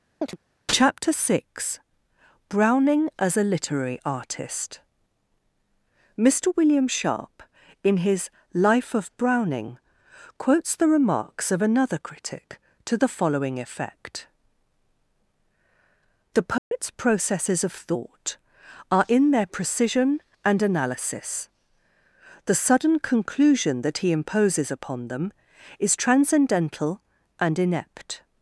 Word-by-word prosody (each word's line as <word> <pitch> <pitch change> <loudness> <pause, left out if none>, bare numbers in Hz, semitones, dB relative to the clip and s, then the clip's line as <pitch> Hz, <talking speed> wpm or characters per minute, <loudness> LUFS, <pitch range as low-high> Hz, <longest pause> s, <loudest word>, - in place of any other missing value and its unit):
CHAPTER 275 +5 +4
six - - -1 0.7
BROWNING 270 +9 +3
AS 190 -3 +1
A 215 - +3
LITERARY 145 -10 -2
ARTIST 135 -4 -6 1.4
Mister 270 - +4
William 300 -6 +4
Sharp, 255 - -3 0.4
in 195 0 +3
his 190 0 0 0.2
Life 215 +8 +3
of 210 -6 -2
Browning, 155 - -1 0.6
quotes 295 +5 +2
the 335 - +2
remarks 260 - +1
of 190 - 0
another 235 +5 +2
critic - - -13 0.2
to 235 - -1
the 265 +3 +2
following 140 - -2
effect: 125 -1 -10 2.1
"The - - +3
poet's - - -5
processes 195 -5 0
of 190 - -2
thought 165 -9 -7 0.6
are 190 +1 +5
in 270 +5 +5
their 220 -7 +2
precision 255 - 0 0.2
and 205 0 +3
analysis; 160 -11 -2 1.0
the - - +3
sudden 310 +5 +4
conclusion 250 - +2
that 150 +1 -2
he 180 -2 0
imposes 165 -2 +1
upon 130 -2 -8
them 160 +11 -6 0.5
is 205 -4 +4
transcendental 240 - +2 0.4
and 170 -2 +1
inept." 180 -3 -4
205 Hz, 100 wpm, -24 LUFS, 165-260 Hz, 2.1 s, are